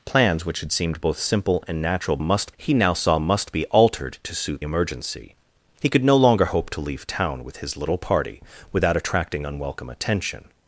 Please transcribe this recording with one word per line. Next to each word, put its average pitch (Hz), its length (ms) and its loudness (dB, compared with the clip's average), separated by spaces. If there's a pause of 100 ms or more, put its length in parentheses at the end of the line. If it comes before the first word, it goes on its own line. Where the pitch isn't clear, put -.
Plans 90 420 2
which 82 160 -4
had 76 100 -6
seemed 82 280 -2
both 80 200 -2
simple 95 480 0
and 82 120 -4
natural 80 380 -2
must, 85 380 0
he - 180 -2
now 98 200 4
saw 80 240 2
must 85 340 0
be 78 140 -2
altered 107 580 4
to 85 120 -10
suit - 260 -6
emergency. 73 720 -4 (440)
He 143 100 -2
could 131 160 2
no 139 120 6
longer 117 300 6
hope 82 240 -2
to - 100 -6
leave 71 260 -6
town 69 380 -4
with - 120 -14
his - 200 -10
little 85 220 -2
party 73 420 -2 (320)
without 87 240 2
attracting 80 480 -2
unwelcome 71 440 -8
attention. 92 600 -6 (180)